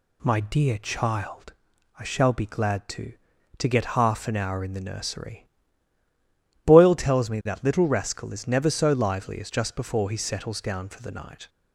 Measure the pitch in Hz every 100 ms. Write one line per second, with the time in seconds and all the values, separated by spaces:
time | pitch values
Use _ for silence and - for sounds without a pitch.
0 | _ _ 131 107 104 147 143 107 - -
1 | 117 110 98 - - _ _ _ _ -
2 | - - 131 117 107 - 104 98 - -
3 | 110 - _ _ _ - 131 117 - -
4 | 117 110 - 107 95 95 95 95 95 95
5 | - - - 113 _ _ _ _ _ _
6 | _ _ _ _ _ _ - 160 180 175
7 | 139 131 113 110 104 92 131 185 170 113
8 | - - 104 107 - 127 151 - 151 135
9 | 104 95 - 95 95 - 113 - - 113
10 | 98 110 - 101 - 104 110 95 98 -
11 | 98 98 - - - _ _